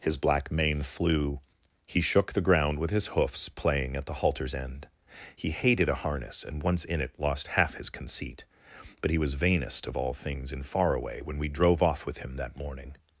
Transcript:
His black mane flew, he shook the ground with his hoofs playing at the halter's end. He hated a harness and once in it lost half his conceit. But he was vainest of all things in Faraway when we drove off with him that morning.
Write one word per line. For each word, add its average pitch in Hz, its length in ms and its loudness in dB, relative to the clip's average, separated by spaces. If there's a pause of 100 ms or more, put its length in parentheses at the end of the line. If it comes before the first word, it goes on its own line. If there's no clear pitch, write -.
His 78 160 0
black 71 340 2
mane 78 300 2
flew, 73 580 0 (460)
he - 160 0
shook - 320 2
the 101 80 2
ground 76 380 4
with 80 100 0
his 104 180 0
hoofs - 420 0
playing 67 460 0
at 69 120 -4
the 73 80 -8
halter's 67 400 0
end. 67 320 -8 (480)
He - 160 -4
hated 107 360 2
a 71 80 2
harness 69 480 -4
and 73 200 -6
once 90 200 2
in 82 180 -2
it 62 180 -6
lost 73 280 0
half - 280 0
his - 140 -6
conceit. - 540 -2 (580)
But 82 100 2
he 82 80 4
was 73 160 0
vainest 78 500 0
of 62 100 -6
all 65 180 -2
things 67 380 -6
in 67 120 -6
Faraway 67 580 0
when 73 160 -6
we 76 100 -2
drove 85 360 6
off 82 220 2
with 67 120 -6
him 65 200 -10
that 64 200 -6
morning. 67 380 -8 (240)